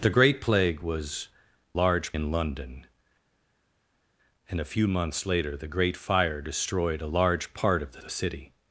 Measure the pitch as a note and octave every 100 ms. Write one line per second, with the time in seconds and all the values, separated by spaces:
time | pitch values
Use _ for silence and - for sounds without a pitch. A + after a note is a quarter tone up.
0 | A2 G#2+ C3 C#3+ - G#2 F2+ D#2 E2+ D#2+
1 | D2 - - _ _ _ _ F2 F2+ F2
2 | - D#2 D2+ E2 D#2+ C2+ C2 C2 - _
3 | _ _ _ _ _ _ _ _ _ _
4 | _ _ _ _ _ F2 D2+ A2 G#2 F2+
5 | E2+ - G2 F2+ D2 C#2+ D#2 E2+ F2+ F2
6 | - F#2+ F2 D2 D2 - - F#2+ E2+ D#2
7 | D#2 E2 F2+ F2 - - G#2 F2 C#2+ -
8 | - - F#2 D#2+ - _ _